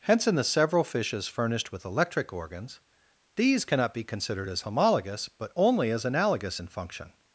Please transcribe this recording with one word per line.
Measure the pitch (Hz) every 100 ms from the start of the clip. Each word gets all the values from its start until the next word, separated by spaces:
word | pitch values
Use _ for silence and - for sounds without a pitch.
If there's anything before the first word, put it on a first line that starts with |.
Hence | - 226 -
in |
the | 165
several | 117 160 156 175
fishes | 151 120 110 107 -
furnished | - 117 113 -
with | 92
electric | 95 104 175 - -
organs, | 90 80 87 117 - _ _ _ _ _
these | - 254 262
cannot | - 135 120
be | 117
considered | 110 107 - 98 95
as | 90
homologous, | 110 113 214 160 95 104 -
but | _ 107 -
only | 208 247 117
as | 113 123
analogous | 139 208 131 95 -
in | 90
function. | - 85 - 80 _ _